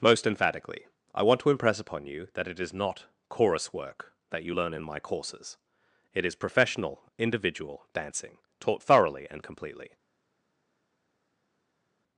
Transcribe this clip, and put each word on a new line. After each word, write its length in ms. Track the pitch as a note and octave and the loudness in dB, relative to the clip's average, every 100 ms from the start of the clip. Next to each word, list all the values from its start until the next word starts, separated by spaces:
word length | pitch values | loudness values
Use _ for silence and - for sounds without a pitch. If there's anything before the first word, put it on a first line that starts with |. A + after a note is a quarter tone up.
Most 220 | A2 A2+ | 6 6
emphatically 600 | - G2+ F2 - - - - _ _ | 2 2 0 0 -12 -14 -16 _ _
I 100 | - | 2
want 180 | G2+ B2+ | 4 6
to 80 | D3 | 4
impress 280 | C#3 A#2 G#2 | 2 2 0
upon 300 | - D#2 C#2+ | -6 -10 -10
you 220 | D2 F2+ | -12 -10
that 120 | - F#2 | -8 -8
it 120 | F2 | -6
is 120 | F2 | -6
not 360 | F#2+ G2 - - _ _ | -2 -4 -4 -16 _ _
"chorus 440 | - A2 D#2+ - | 2 4 4 -2
work" 400 | F2 C#2 - - _ _ | -8 -10 -14 -20 _ _
that 140 | E2 | -8
you 100 | F2 | -4
learn 240 | F2+ F2 | -2 -2
in 160 | D#2 D#2 | -4 -8
my 80 | D2 | -10
courses. 580 | - F2 - - - - _ _ _ _ _ | -6 -6 -6 -14 -18 -20 _ _ _ _ _
It 140 | G2 F2 | -4 -4
is 80 | |
professional, 680 | - F#2 - B2 - D#2+ C#2 _ - | -4 0 2 2 0 -6 -8 _ -4
individual 720 | A2+ A2+ A2 - D2 C#2 _ | -2 0 -2 -4 -12 -14 _
dancing, 440 | - D2+ - - - _ _ | -8 -6 -10 -12 -20 _ _
taught 240 | - G#2 | -2 -2
thoroughly 460 | - C#3 E2+ C#2 C#2+ | 6 8 8 0 -12
and 140 | D2+ | -14
completely. 480 | - D2 D2+ - - _ _ _ _ _ _ _ _ _ _ _ _ _ _ _ _ _ _ _ _ _ _ | -14 -12 -12 -12 -18 _ _ _ _ _ _ _ _ _ _ _ _ _ _ _ _ _ _ _ _ _ _